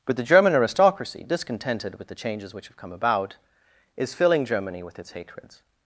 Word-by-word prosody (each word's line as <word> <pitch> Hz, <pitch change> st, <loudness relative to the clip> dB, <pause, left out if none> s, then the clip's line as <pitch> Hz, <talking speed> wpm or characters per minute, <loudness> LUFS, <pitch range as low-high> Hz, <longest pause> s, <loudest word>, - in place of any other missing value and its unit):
But 130 Hz, -, -3 dB
the 125 Hz, -, -4 dB
German 185 Hz, +7 st, +6 dB
aristocracy, 190 Hz, -, +2 dB
discontented 120 Hz, -, -6 dB
with -, -, -16 dB
the -, -, -15 dB
changes 105 Hz, -4 st, -9 dB
which -, -, -15 dB
have -, -, -29 dB
come 90 Hz, -, -16 dB
about, 95 Hz, +1 st, -2 dB, 0.6 s
is 130 Hz, -, -5 dB
filling 170 Hz, -5 st, +2 dB
Germany 95 Hz, -6 st, -6 dB
with 85 Hz, -1 st, -17 dB
its 85 Hz, -, -16 dB
hatreds. 85 Hz, 0 st, -18 dB
120 Hz, 185 wpm, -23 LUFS, -, 0.6 s, German